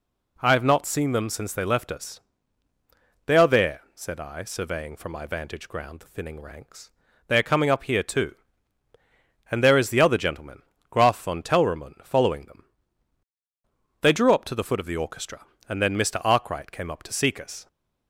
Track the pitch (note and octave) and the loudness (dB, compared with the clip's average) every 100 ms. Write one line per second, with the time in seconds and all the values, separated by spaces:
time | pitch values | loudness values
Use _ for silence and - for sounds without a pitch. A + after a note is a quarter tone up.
0 | _ _ _ _ B2 B2+ B2+ D3 - - | _ _ _ _ 2 4 4 2 0 -2
1 | C#3+ A#2+ A2 - G#2+ - F#2 A#2+ - - | 0 0 -2 -6 -8 -6 -2 -2 -4 -12
2 | - - _ _ _ _ _ _ _ _ | -12 -18 _ _ _ _ _ _ _ _
3 | _ _ - D#3 E3 B2 F2 C#2 _ - | _ _ 2 6 6 6 2 -2 _ -14
4 | - D2+ D2 D2 G2+ - E2+ E2 D2+ D2+ | -12 -10 -10 -12 -10 -8 -6 -6 -8 -12
5 | - D#2 D#2 E2 D2+ D#2 - F2 C#2+ D#2+ | -12 -10 -8 -8 -8 -12 -12 -12 -12 -16
6 | - - E2 D#2 D2 D2+ - - - _ | -16 -12 -12 -14 -16 -18 -20 -20 -20 _
7 | _ _ _ A#2 - D3+ D3 C3+ - A2+ | _ _ _ 0 2 0 2 0 0 -2
8 | - - D#2 - _ _ _ _ _ _ | 0 -4 -4 -8 _ _ _ _ _ _
9 | _ _ _ _ _ A#2+ C3 C#3 A#2 A#2 | _ _ _ _ _ 2 6 6 2 2
10 | D#3+ A#2 F2 D2 D2 C2 _ _ _ A#2+ | 2 2 -2 -6 -16 -20 _ _ _ 4
11 | A#2+ - - E2+ - E3+ C3 D#2+ C2+ - | 4 4 -6 -6 0 2 2 0 -10 -20
12 | - C3 A#2 D2 C#2+ - _ _ _ _ | -2 2 2 0 -10 -20 _ _ _ _
13 | _ _ _ _ _ _ _ _ _ _ | _ _ _ _ _ _ _ _ _ _
14 | D3 D#3 B3 G3 - A#2 G2+ A2+ E2+ E2 | 2 4 4 4 2 -6 -2 -4 -2 -4
15 | D#2 - - - - _ - G2 G2+ G2 | -4 -8 -14 -14 -20 _ -10 0 0 0
16 | G#2 G#2+ A2 B2 - D2+ - - E2+ D#2+ | -2 -2 2 2 0 -10 -10 -10 -10 -10
17 | - - C#3 - D#2 - - _ _ _ | -10 -2 -2 -4 -16 -18 -20 _ _ _